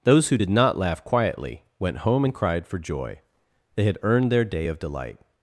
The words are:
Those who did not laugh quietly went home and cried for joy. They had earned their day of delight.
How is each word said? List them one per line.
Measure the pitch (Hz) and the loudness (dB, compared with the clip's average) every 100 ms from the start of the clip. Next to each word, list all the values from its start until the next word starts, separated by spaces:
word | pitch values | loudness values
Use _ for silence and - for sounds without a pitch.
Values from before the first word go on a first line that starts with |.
Those | - 151 147 | 6 4 4
who | 127 | 0
did | 95 | 2
not | 107 127 - | 2 2 0
laugh | 92 80 | -2 -4
quietly | - 120 107 - 67 - _ _ | -2 0 0 -2 -10 -12 _ _
went | 92 67 | -6 -2
home | 107 131 | 0 2
and | 135 | 0
cried | - 95 85 - | 0 -2 -2 -4
for | 92 | -10
joy. | 82 71 60 52 _ _ _ _ _ - | -6 -6 -6 -12 _ _ _ _ _ 0
They | 104 | 0
had | 92 | 0
earned | 104 120 127 | 2 2 4
their | 120 | 2
day | 110 80 80 | 0 -4 -4
of | 78 | -4
delight. | 78 69 62 50 _ _ | -8 -8 -10 -14 _ _